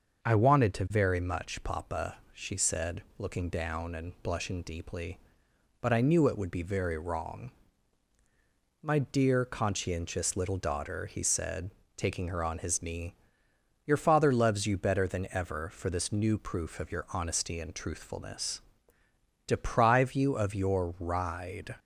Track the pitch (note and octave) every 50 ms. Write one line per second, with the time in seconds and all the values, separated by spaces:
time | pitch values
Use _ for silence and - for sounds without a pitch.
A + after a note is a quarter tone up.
0 | _ _ _ _ _ A#2+ A#2 G2+ A2 C3 C#3+ C#3+ B2 G2+ - - G2 F#2 G2+ A2
1 | G2 F#2 F2+ F2 F2+ F2+ F2 E2 - - - - - - - E2 - - E2+ E2
2 | - - - - - - - - - - G#2 G2 - - - E2 E2 E2+ F2+ -
3 | - - _ - G2 F#2 - F#2+ F2+ E2+ - E2+ E2 E2 E2 E2 E2 E2+ E2+ D#2+
4 | E2 F2 - - - - F2 D#2+ - - G2 F2 E2+ - D#2+ E2 - - - F2
5 | E2+ F2 F#2+ - - _ _ _ _ _ _ _ _ _ _ _ - A#2+ A#2 A2+
6 | B2 C#3+ E3 F3 D3 A#2+ - G2+ G2 F2 - F#2 E2+ F#2 G2+ F#2+ F#2 F2 E2 D#2
7 | E2 F2 E2+ E2 E2 E2 E2 G2+ A2+ B2+ _ _ - _ _ _ _ _ _ _
8 | _ _ _ _ _ _ _ _ _ _ _ _ _ _ _ _ - D3+ D3+ D3
9 | C3 - - C#3 C3+ C3 B2+ B2+ B2 B2+ - - A2+ G#2 G2+ - - F#2+ F2 E2+
10 | E2+ - - - E2+ - - F#2+ F2+ F#2+ F#2+ F#2 - E2 C#2+ D2 D2+ - F2+ E2+
11 | F#2 F2+ - F#2+ F2 - - - E2 E2 E2+ F2+ F2 G2+ - _ _ _ _ -
12 | - G2 F#2+ - F2+ E2+ F#2 E2+ E2 E2 D#2+ E2 - F2 - - - E2 E2+ E2+
13 | E2+ F2+ - _ _ _ _ _ _ _ _ _ _ _ _ _ _ - D3 C#3+
14 | - E3 D#3 D3+ D3+ C#3+ B2+ A#2 A#2 A2+ G#2+ G2+ G2+ G#2+ G2+ F2+ - G2+ F#2+ G2
15 | F#2+ F2 - F#2 F#2 - - F#2 F2+ - D#2 D2+ D#2+ G2 - - - F#2+ F#2 F2
16 | - - A2 G#2 G#2+ A2 G#2+ G2+ - - - F#2 E2 D#2 - - E2 - - E2+
17 | - - - F#2 E2+ - - - - - E2+ E2 D#2+ D#2+ - - - - D#2 -
18 | - - - - - G1+ G1+ - - - - - - - _ _ _ _ _ _
19 | _ _ _ _ _ _ _ _ _ - A#2 - - - - - A#2 A2+ A#2+ B2+
20 | C3+ B2+ - C#3 C3+ C#3 - - G#2 G2 G2+ G2+ F#2+ F#2+ G2 F#2 F2+ E2+ E2+ -
21 | F2 E2+ F2 F2+ F2+ F2 E2 F2 F2+ F2+ G2 F#2 - - - - _